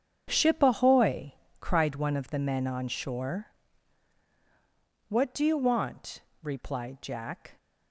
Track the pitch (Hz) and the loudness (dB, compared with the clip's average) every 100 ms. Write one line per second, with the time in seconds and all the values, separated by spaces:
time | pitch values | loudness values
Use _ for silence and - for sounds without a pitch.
0 | _ _ - - 311 320 269 233 254 262 | _ _ -6 0 2 4 4 6 6 6
1 | 185 - 143 _ _ _ - 175 156 139 | 4 0 -10 _ _ _ 0 2 2 0
2 | 147 143 127 143 139 131 131 127 127 - | -2 -2 -2 -2 -2 -2 -2 -4 -6 -6
3 | - 123 131 180 - _ _ _ _ _ | -6 -4 -4 -6 -10 _ _ _ _ _
4 | _ _ _ _ _ _ _ _ _ _ | _ _ _ _ _ _ _ _ _ _
5 | _ 214 269 - 302 311 247 240 127 - | _ 0 0 0 0 2 2 0 -2 -8
6 | - - _ _ 151 139 - 131 120 135 | -16 -18 _ _ -8 -8 -6 -6 -6 -10
7 | - 123 117 170 - - _ _ _ | -8 -8 -8 -10 -16 -20 _ _ _